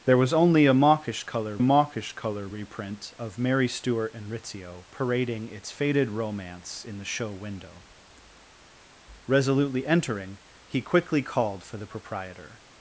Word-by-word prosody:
There 130 -1 +7
was 130 +2 +3
only 160 -2 +7
a 135 - +7
mawkish 145 -4 +4
color 110 -3 -5
mawkish 140 -3 +3
color 105 -3 -6
reprint 105 0 -10
of 115 0 -10
"Mary 130 +1 +2
Stuart 115 -2 -3
and 105 -2 -13
Rizzio" 95 -5 -11
parading 125 -3 -2
its 105 -1 -11
faded 145 -4 +1
romance 100 -5 -7
in 105 -4 -12
the 100 - -11
show 110 +2 -4
window. 95 -1 -13 1.4
Resolutely 135 0 +2
entering, 105 - 0 0.3
he 130 - -3
quickly 170 -3 +2
called 105 -8 -2
for 110 - -12
the 105 - -11
proprietor. 95 -4 -12
115 Hz, 140 wpm, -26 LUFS, 105-135 Hz, 1.4 s, There